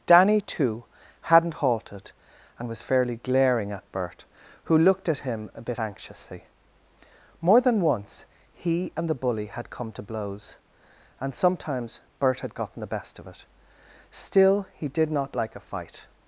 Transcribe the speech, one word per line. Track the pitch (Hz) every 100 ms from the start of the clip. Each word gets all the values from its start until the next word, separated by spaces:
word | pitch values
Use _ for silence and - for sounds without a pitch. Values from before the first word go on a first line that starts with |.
Danny, | - 175 190 214
too, | - - 127 110 - _ - _
hadn't | - 165 165
halted | 156 139 113 - 101 - _ _ - - -
and | 120
was | 113
fairly | - 131 123
glaring | 117 127 131 131 123 101
at | 101 _
Bert, | 95 87 - - _ - -
who | - 160
looked | 170 190 -
at | 147
him | 135 113 107
a | -
bit | 120 117
anxiously. | 110 98 - 98 - 98 - _ _ _ _ _ - - - _
More | 165 233
than | 247 226
once | 165 113 101 - - _ _
he | - 175 170 185 -
and | 170
the |
bully | 139 127 110 104
had | - -
come | - 113
to | 110
blows, | 101 110 101 101 - - _ _ _ - - _
and | 135
sometimes | - 180 185 - 131 117 - _ _
Bert | 135 127
had | 123
gotten | - 107 -
the | 104
best | 107 - -
of | 90
it. | - - _ _ _ - - -
Still | - - 190 190 202 196
he | - 147
did | 160 156
not | 151 135 120
like | 113
a | 98
fight. | - 95 85 - - _